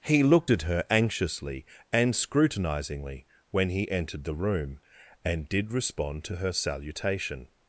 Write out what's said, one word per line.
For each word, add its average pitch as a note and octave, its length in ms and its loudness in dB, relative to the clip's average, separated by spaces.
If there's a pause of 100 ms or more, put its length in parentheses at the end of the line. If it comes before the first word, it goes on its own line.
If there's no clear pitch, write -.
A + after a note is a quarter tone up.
He D3+ 220 4
looked D#3 280 6
at A#2 120 4
her E2+ 280 0
anxiously F2+ 760 0 (260)
and A#2+ 240 2
scrutinizingly D2+ 1080 -2 (260)
when F#2+ 180 2
he G2 220 -2
entered E2 320 -4
the D#2 100 -4
room, D#2 460 -2 (440)
and E2 260 -2
did G#2 220 0
respond D#2 520 -4
to - 140 -8
her F#2 160 -2
salutation. D2 960 -4 (200)